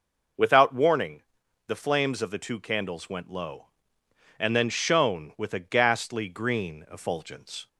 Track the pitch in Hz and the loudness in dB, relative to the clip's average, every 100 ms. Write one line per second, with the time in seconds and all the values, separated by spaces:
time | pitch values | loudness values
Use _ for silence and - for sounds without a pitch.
0 | _ _ _ - 110 135 139 123 160 151 | _ _ _ 0 6 8 6 4 4 4
1 | 87 76 _ _ _ _ - 107 143 143 | -2 -8 _ _ _ _ -10 -6 0 2
2 | 139 117 107 98 - 113 - 107 95 82 | 2 -2 -6 -6 -6 -8 -4 -4 -4 -8
3 | - 90 87 92 82 67 _ _ _ _ | -8 -10 -8 -8 -8 -10 _ _ _ _
4 | _ _ _ _ 110 120 120 - - 165 | _ _ _ _ 0 2 0 -2 2 2
5 | 131 87 76 - 107 98 85 120 120 117 | 2 0 -10 -8 -6 -6 0 4 4 2
6 | - 117 101 87 120 117 90 78 - 87 | -4 -6 -6 -6 -4 -2 -4 -10 -16 -10
7 | - 85 - 73 - - - | -6 -6 -8 -16 -14 -16 -16